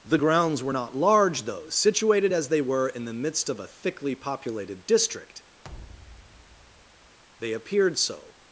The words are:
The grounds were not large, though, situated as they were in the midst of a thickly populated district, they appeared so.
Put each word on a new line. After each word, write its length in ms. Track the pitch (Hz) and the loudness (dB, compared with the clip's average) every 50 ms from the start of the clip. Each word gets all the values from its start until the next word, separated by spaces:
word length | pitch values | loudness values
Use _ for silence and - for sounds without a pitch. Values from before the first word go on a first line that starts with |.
| _ | _
The 140 | 110 151 | 2 2
grounds 480 | 151 143 156 160 170 170 165 151 127 127 | 4 4 4 4 4 4 2 0 -2 -2
were 100 | 135 | -2
not 240 | 135 131 120 117 123 | -2 -2 -4 -4 -2
large, 480 | 135 165 196 220 214 202 185 156 131 107 | 2 4 6 6 6 4 4 0 -2 -6
though, 260 | 113 101 87 78 - | -6 -8 -8 -8 -6
situated 640 | - - - 208 - - 220 220 208 202 190 190 | -4 2 2 2 2 4 2 4 4 4 4 2
as 180 | 185 170 151 131 | 0 0 0 2
they 100 | 160 156 | 0 2
were 280 | 139 123 135 135 131 | 2 2 0 0 0
in 180 | 131 - 123 117 | -2 -2 -6 -8
the 80 | 117 113 | -6 -6
midst 340 | 117 131 160 151 - - | -4 -4 -4 -4 -4 -4
of 120 | - 127 101 | -4 -6 -6
a 80 | 95 | -10
thickly 460 | - - - - 185 - - 143 143 127 | -14 -16 -6 -6 -6 -6 -4 -4 -4 -4
populated 720 | - - 139 139 - - 123 110 107 98 92 98 92 - | -4 -6 -6 -6 -6 -6 -6 -6 -6 -6 -8 -10 -12 0
district, 580 | - 113 107 - - - 87 - - - - - - _ - - - - - - - - - - - - - - - - - - - - - - - - - - _ _ - - - - _ _ _ - _ | 2 4 4 4 0 -4 -10 -14 -16 -20 -20 -20 -20 _ -20 -18 -16 -14 -14 -16 -16 -20 -20 -20 -20 -20 -20 -20 -20 -20 -20 -20 -20 -20 -20 -20 -20 -20 -20 -20 _ _ -20 -20 -20 -20 _ _ _ -14 _
they 140 | 117 113 110 | -6 -6 -6
appeared 460 | 113 - - 202 202 196 180 - - | -6 -6 -2 2 2 4 4 2 0
so. 360 | - - 101 76 - - - - - - | -2 -4 -4 -10 -14 -20 -20 -20 -20 -20